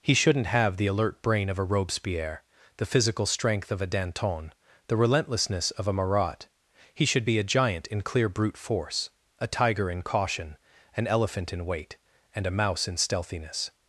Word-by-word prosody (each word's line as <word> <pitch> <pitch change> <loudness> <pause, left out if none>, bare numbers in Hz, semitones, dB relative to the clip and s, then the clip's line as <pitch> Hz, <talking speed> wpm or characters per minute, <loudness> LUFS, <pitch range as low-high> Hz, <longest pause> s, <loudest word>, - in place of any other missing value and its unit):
He 145 - +5
shouldn't 135 -1 +5
have 110 -5 +3
the 105 - +1
alert 110 +2 0
brain 105 -4 +2
of 95 0 -4
a - - +1
Robespierre, 90 -4 -2 0.3
the - - -2
physical 115 -5 +3
strength 105 -3 0
of 100 -1 -2
a 100 - -1
Danton, 90 -3 -3 0.3
the 115 - +1
relentlessness 115 - +3
of 110 -2 -7
a 105 - +2
Marat. 95 -2 0 0.5
He 155 - +2
should 130 -3 +3
be 115 -1 +3
a 105 - +2
giant 105 -5 +2
in 105 -2 -4
clear 115 +2 +2
brute 110 +3 -1
force, - - -3 0.3
a - - -2
tiger 105 -6 +2
in 90 0 -6
caution, 75 -3 -2 0.4
an - - -1
elephant 105 -4 0
in 90 -2 -6
weight, 90 - -6 0.4
and 100 -2 -4
a - - 0
mouse 100 -2 +1
in 90 - -6
stealthiness! 85 -2 -1
100 Hz, 180 wpm, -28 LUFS, 90-115 Hz, 0.5 s, He